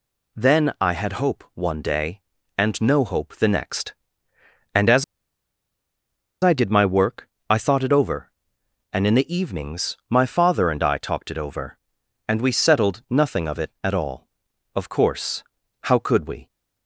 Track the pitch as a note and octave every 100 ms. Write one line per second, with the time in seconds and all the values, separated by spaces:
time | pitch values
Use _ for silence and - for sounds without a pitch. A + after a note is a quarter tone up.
0 | _ _ _ - A2+ D#3 D3+ - F#2 E2+
1 | G#2 F#2+ C#3 - - - F2 D#2 D2+ D2+
2 | D#2 G2 _ _ _ - G#2+ - A2+ C#3+
3 | A#2+ E2 D2+ - G#2+ F#2+ - - - _
4 | _ _ _ _ _ _ _ G#2 G#2 B2+
5 | - _ _ _ _ _ _ _ _ _
6 | _ _ _ _ F3+ C#3 G#2+ G#2 G2+ F#2+
7 | G2+ - - _ _ A2 - C#3 C3 C#3+
8 | G2 C#2+ - _ _ _ _ _ _ G2+
9 | G2+ A#2 C3 F3 F3 F2+ C#2+ F2 - -
10 | _ B2 B2+ - F3 C#3 F2 D2+ D#2 C#2+
11 | - D#2 - D#2 D2 C#2+ C2+ _ _ _
12 | _ _ - A2 B2+ - - C#3 G#2 -
13 | _ C3 D3+ F#2+ D#2+ D2 D2+ _ F#2+ F#2+
14 | D2 C2 _ _ _ _ _ G2+ - -
15 | G2+ C2+ - - _ _ _ _ - B2
16 | - A2+ D#2 C2 - _ _ _